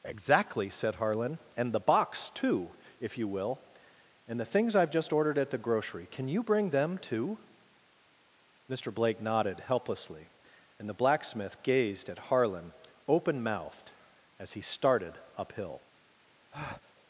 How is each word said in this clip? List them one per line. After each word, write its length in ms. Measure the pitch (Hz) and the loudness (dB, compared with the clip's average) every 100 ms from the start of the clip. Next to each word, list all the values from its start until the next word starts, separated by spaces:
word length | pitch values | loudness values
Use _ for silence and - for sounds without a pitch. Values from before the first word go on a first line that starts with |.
"Exactly," 640 | - 107 131 151 214 120 98 | -10 -8 4 4 4 -2 -4
said 260 | - 113 | -2 -4
Harlan, 420 | 104 110 107 120 156 - | 0 0 0 -2 -6 -10
"and 180 | - 123 | -4 0
the 60 | 110 | 2
box, 520 | 98 180 - - - | 4 4 2 -6 -10
too, 400 | - 262 131 85 - - - | -2 0 0 -2 -12 -20 -8
if 180 | 117 - | -8 -4
you 100 | 107 | -2
will. 340 | 98 101 135 - - - - _ _ - | 0 -2 -4 -10 -20 -20 -20 _ _ -8
And 120 | 117 | -6
the 60 | |
things 300 | 113 196 226 | 2 2 4
I've 160 | 208 165 | 4 4
just 220 | 160 156 | 2 2
ordered 260 | 151 151 143 | 2 2 2
at 120 | 135 | 0
the 80 | 127 | -2
grocery 480 | 113 113 - 87 90 | 0 0 0 -10 -10
can 220 | - 131 | -6 -2
you 140 | 185 | -2
bring 280 | 226 214 202 | 2 2 4
them, 280 | 139 156 185 | 2 0 -4
too?" 400 | - 113 147 214 - - _ _ _ _ _ _ _ _ _ _ - | -4 -2 -2 -6 -14 -20 _ _ _ _ _ _ _ _ _ _ -8
Mister 240 | 131 127 | -6 -4
Blake 300 | 104 117 110 | 2 2 2
nodded 400 | 107 113 101 92 | 0 2 0 -2
helplessly, 720 | - 123 - 98 - 78 78 _ - - _ _ | 0 0 0 -6 -6 -16 -18 _ -20 -20 _ _
and 100 | 104 | -10
the 60 | |
blacksmith 680 | 101 127 151 - 113 98 - | 2 4 4 0 -6 -8 -4
gazed 460 | - 131 113 98 - | 2 4 4 -2 -10
at 220 | 90 - | -12 2
Harlan, 420 | 127 117 90 85 - - - - | 4 4 0 -10 -18 -20 -12 2
open 340 | 160 170 143 | 2 4 -2
mouthed, 500 | 113 101 76 - - - - _ _ _ | -2 -2 -6 -14 -20 -20 -20 _ _ _
as 140 | 95 | -12
he 100 | 104 | -10
started 560 | - - 139 120 87 76 - - | -10 2 4 4 0 -12 -12 -8
uphill. 460 | 95 - 92 65 - _ _ _ _ _ _ 147 - - _ _ | -8 -6 -8 -10 -16 _ _ _ _ _ _ -12 -12 -12 _ _